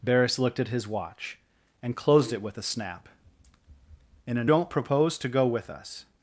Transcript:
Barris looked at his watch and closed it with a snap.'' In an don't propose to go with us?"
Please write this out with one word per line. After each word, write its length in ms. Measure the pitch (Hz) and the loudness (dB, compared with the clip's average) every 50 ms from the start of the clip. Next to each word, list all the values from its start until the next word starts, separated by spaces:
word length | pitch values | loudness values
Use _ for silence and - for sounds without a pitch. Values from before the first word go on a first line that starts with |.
| - | 2
Barris 360 | 120 123 127 123 120 - - | 4 4 4 4 2 2 0
looked 200 | 127 123 - - | 0 0 0 -2
at 100 | 123 107 | -4 -2
his 180 | 120 120 104 | -2 -6 -4
watch 520 | 104 110 104 82 85 - - - - - _ _ _ _ _ _ _ _ _ | -4 -6 -6 -6 -8 -12 -14 -14 -14 -14 _ _ _ _ _ _ _ _ _
and 140 | - 120 120 | -8 -8 -8
closed 380 | - - 151 147 151 131 113 117 | -2 4 6 6 6 6 4 -4
it 80 | 101 | -6
with 160 | 101 107 - | -6 -8 -10
a 60 | 113 101 | -8 -8
snap.'' 460 | - - 120 104 92 87 - - - _ _ _ - _ _ _ _ _ _ _ - - - _ _ - - _ _ - _ _ | -6 -6 -6 -6 -8 -8 -10 -14 -20 _ _ _ -20 _ _ _ _ _ _ _ -20 -20 -20 _ _ -20 -20 _ _ -20 _ _
In 120 | 123 120 | -4 -4
an 120 | 120 117 | 0 4
don't 260 | 120 156 160 175 175 | 4 4 4 4 0
propose 480 | - 143 117 - 139 143 151 165 160 - | -2 -4 -2 0 2 2 2 2 0 -4
to 100 | - 127 | -6 0
go 180 | 120 135 131 | 2 2 2
with 240 | 123 117 113 - - | 4 2 -2 -6 -8
us?" 340 | 73 - - - - - - _ _ _ | -16 -16 -14 -16 -16 -18 -18 _ _ _